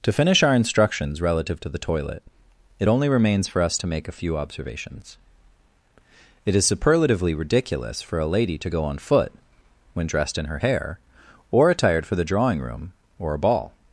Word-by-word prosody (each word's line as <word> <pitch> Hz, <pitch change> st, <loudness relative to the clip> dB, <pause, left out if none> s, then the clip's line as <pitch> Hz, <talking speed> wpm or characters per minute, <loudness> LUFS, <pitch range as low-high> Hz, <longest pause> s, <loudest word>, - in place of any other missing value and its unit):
To -, -, +2 dB
finish 180 Hz, +6 st, +5 dB
our 145 Hz, -4 st, +5 dB
instructions 105 Hz, -, +1 dB
relative 85 Hz, -2 st, -1 dB
to -, -, -10 dB
the -, -, -7 dB
toilet, 75 Hz, -3 st, -5 dB, 0.6 s
it 100 Hz, -, +2 dB
only 130 Hz, +7 st, +3 dB
remains 105 Hz, -7 st, +3 dB
for 90 Hz, -, -1 dB
us 85 Hz, -, +1 dB
to -, -, -4 dB
make 80 Hz, -3 st, -5 dB
a -, -, -10 dB
few 85 Hz, -2 st, -5 dB
observations. 75 Hz, -1 st, -10 dB, 1.3 s
It 105 Hz, -, 0 dB
is 100 Hz, -1 st, +5 dB
superlatively 120 Hz, -, +3 dB
ridiculous 80 Hz, -1 st, -2 dB
for 85 Hz, -, -6 dB
a 80 Hz, -, -1 dB
lady 90 Hz, -3 st, -1 dB
to 95 Hz, -, -7 dB
go 85 Hz, -3 st, -2 dB
on 70 Hz, -1 st, -5 dB
foot, -, -, +1 dB, 0.6 s
when 85 Hz, -, -3 dB
dressed 75 Hz, -2 st, -2 dB
in 80 Hz, -, -4 dB
her 75 Hz, -1 st, -7 dB
hair, -, -, -2 dB, 0.5 s
or 155 Hz, +4 st, +7 dB
attired 80 Hz, -, +2 dB
for 105 Hz, -, -3 dB
the 85 Hz, -, 0 dB
drawing 80 Hz, -, +1 dB
room 70 Hz, +8 st, -11 dB, 0.3 s
or 75 Hz, -3 st, -4 dB
a -, -, -4 dB
ball. -, -, 0 dB
85 Hz, 185 wpm, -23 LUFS, 80-110 Hz, 1.3 s, or